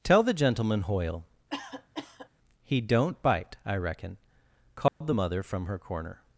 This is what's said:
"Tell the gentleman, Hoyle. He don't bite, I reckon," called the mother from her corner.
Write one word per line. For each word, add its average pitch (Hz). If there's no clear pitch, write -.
"Tell 208
the 233
gentleman, 113
Hoyle. 85
He 131
don't 117
bite, 98
I 101
reckon," 90
called -
the 151
mother 92
from 92
her 95
corner. 85